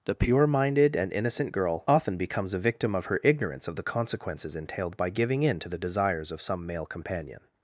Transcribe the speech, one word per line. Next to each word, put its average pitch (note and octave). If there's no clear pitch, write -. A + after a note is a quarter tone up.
The -
pure C3+
minded C#3+
and F2
innocent A#2
girl F2
often C#3
becomes F#2
a F#2
victim G#2+
of F2+
her F#2+
ignorance A2
of E2+
the F#2
consequences E2+
entailed E2+
by F2+
giving A#2
in A#2+
to -
the E2+
desires F2+
of D#2
some F2
male E2+
companion. E2